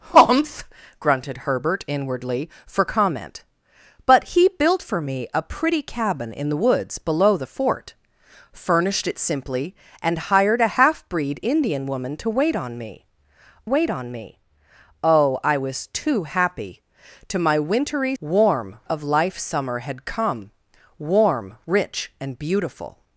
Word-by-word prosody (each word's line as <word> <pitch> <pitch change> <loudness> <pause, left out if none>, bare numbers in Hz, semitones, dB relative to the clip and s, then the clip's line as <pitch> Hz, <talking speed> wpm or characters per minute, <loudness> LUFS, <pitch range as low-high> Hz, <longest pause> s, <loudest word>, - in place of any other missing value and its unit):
"Humph!" 290 +5 +7 0.3
grunted 135 -3 0
Herbert 150 +7 -1
inwardly, 130 0 -4 0.2
for - - +1
comment. - - -1 0.6
"But 260 -1 +7
he 355 +1 +6
built 365 -1 +2
for 200 -6 -3
me 135 -5 -5
a 155 - -1
pretty 325 - -1
cabin 195 - -4
in 145 +1 -5
the 150 - -1
woods 245 +8 +1
below 185 +6 +3
the 130 - -7
fort, 260 - -3 0.6
furnished 180 +3 +1
it - - -4
simply 135 +5 -3 0.3
and 165 +2 -2
hired 200 +4 +5
a 230 0 +2
half 295 +5 +5
breed 145 -5 -3
Indian 230 - 0
woman 135 +1 -5
to 225 - -4
wait 280 +8 +1
on 120 -2 -6
me 110 -5 -13 0.6
wait 295 +8 +1
on 120 -1 -5
me. 110 -5 -13 0.6
Oh, 150 -5 +5
I 150 - +3
was 135 -1 -5
too 260 - -2
happy! 180 - -2 0.5
To 190 - -2
my 155 -3 +3
wintry 265 - -1
warm 150 - +1
of 160 -2 -5
life 155 +5 +1
summer 130 -6 -3
had 130 +1 -9
come, 120 - -3 0.4
warm, 155 - +1
rich 195 +3 -1
and 135 -2 -8
beautiful! 185 +7 -4
160 Hz, 140 wpm, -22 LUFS, 135-220 Hz, 0.6 s, Humph